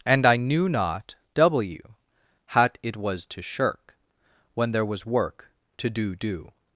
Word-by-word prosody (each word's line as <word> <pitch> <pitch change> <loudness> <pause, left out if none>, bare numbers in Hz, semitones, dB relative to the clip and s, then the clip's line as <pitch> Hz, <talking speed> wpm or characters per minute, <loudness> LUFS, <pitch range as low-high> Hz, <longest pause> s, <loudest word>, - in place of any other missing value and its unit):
And 135 +1 +5
I 120 -1 +9
knew 145 +9 +1
not 125 - -2 0.2
w 140 - +4 0.7
hat 120 +1 +4
it 115 -2 -6
was 100 -4 -4
to - - -10
shirk - - -3 0.6
when 115 0 0
there 110 -1 +1
was 105 -2 -6
work 120 +2 -2 0.3
to 120 - -2
do 110 -4 -3
do. 90 -4 -7
115 Hz, 150 wpm, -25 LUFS, 105-125 Hz, 0.7 s, I